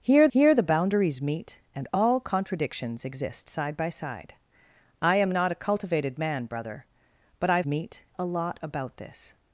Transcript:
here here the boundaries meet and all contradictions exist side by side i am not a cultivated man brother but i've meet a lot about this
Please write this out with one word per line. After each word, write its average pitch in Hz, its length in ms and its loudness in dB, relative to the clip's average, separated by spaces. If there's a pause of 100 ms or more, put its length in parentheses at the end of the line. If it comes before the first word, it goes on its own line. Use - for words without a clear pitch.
here 294 260 8
here 294 240 6
the 254 80 6
boundaries 170 600 2
meet 147 400 -6 (120)
and 135 200 -8
all 233 260 2
contradictions 151 880 -4
exist 135 440 -6
side 151 280 -4
by 165 120 -2
side 131 440 -10 (680)
i 175 160 4
am 196 140 2
not 180 220 0
a - 20 -4
cultivated 160 640 -2
man 147 280 -4
brother 113 380 -8 (540)
but 180 100 0
i've 175 180 2
meet 147 400 -4 (140)
a 180 60 -2
lot 175 360 -4
about 143 360 -8
this - 360 -12 (200)